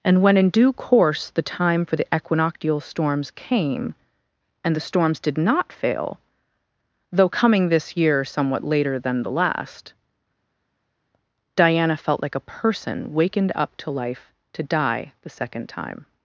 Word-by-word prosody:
And 185 Hz, 0 st, +5 dB
when 200 Hz, 0 st, +7 dB
in 190 Hz, -1 st, +6 dB
due 240 Hz, +7 st, +5 dB
course 180 Hz, -, +3 dB
the 165 Hz, -, -2 dB
time 175 Hz, -1 st, 0 dB
for 160 Hz, -, -2 dB
the -, -, -1 dB
equinoctial 160 Hz, -1 st, -1 dB
storms 145 Hz, -2 st, -3 dB
came, 175 Hz, -, -3 dB, 0.7 s
and 165 Hz, -2 st, +1 dB
the 155 Hz, -, -5 dB
storms 160 Hz, -4 st, +1 dB
did 150 Hz, -1 st, -3 dB
not 235 Hz, -, +1 dB
fail, -, -, -4 dB, 0.9 s
though 185 Hz, 0 st, +5 dB
coming 205 Hz, -4 st, +3 dB
this 165 Hz, 0 st, 0 dB
year 155 Hz, -5 st, +3 dB
somewhat 135 Hz, -1 st, -2 dB
later 145 Hz, -3 st, 0 dB
than 125 Hz, -1 st, -2 dB
the -, -, -6 dB
last, -, -, -3 dB, 1.6 s
Diana 165 Hz, -1 st, +4 dB
felt 150 Hz, -1 st, -2 dB
like 140 Hz, -, -5 dB
a 135 Hz, -, -7 dB
person 225 Hz, -8 st, -3 dB
wakened 190 Hz, +4 st, +1 dB
up 150 Hz, -, -2 dB
to 155 Hz, -, -9 dB
life 125 Hz, -2 st, -6 dB, 0.2 s
to -, -, -5 dB
die -, -, -1 dB
the -, -, -14 dB
second -, -, -8 dB
time. -, -, -10 dB
160 Hz, 150 wpm, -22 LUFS, 145-185 Hz, 1.6 s, when